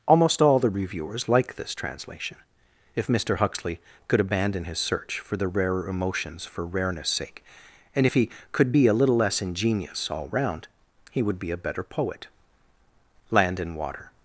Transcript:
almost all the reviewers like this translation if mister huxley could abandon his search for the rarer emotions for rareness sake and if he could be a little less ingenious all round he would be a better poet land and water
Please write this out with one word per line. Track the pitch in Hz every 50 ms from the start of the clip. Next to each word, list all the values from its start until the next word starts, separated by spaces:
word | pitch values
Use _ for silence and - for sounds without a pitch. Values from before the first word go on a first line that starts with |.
| _
almost | - 156 165 165 156 - -
all | 156 147 135 131
the | 127 113
reviewers | 92 98 95 87 90 82 78 73 107 120 - -
like | 117 127 123 - -
this | - - - -
translation | - - 73 65 - - - - - - - - - _ _ _ _ _ _ _ _ _ _ _
if | 117 110
mister | - 123 113 - - 101
huxley | 90 107 98 - - - 90 85 - _ - - _ _
could | - - 107
abandon | 101 95 101 92 98 101 95 92 85
his | 82 82 -
search | - - 95 - - - - -
for | - - 110
the | 92 98
rarer | 92 90 98 92 92 92 92 87
emotions | 95 92 92 92 95 92 - - 78 85 82 -
for | - - - 85
rareness | 85 90 95 92 92 90 80 - -
sake | - - - - - - _ - - - - - - _ _ _ _
and | 139 131
if | 127 -
he | 131 113 - - - - _
could | - - 120 123
be | 123 147 131
a | 113 104
little | 113 139 135 120
less | 117 110 98 - -
ingenious | 107 92 87 90 107 117 113 101 85 - - - - -
all | 78 78 76 73
round | - 127 139 113 80 85 - - _ _ _ _ _ _ _ -
he | _ 135
would | 113 104 98 92
be | - 85
a | 85
better | 90 - 73 - -
poet | 92 _ - - 139 98 - - - - _ _ _ _ _ _ _ _ _ _ _ _ _ _ _ _ _ _ _ _
land | 113 104 95 90 92 90
and | 85 85 82
water | 78 76 71 - - - - _ _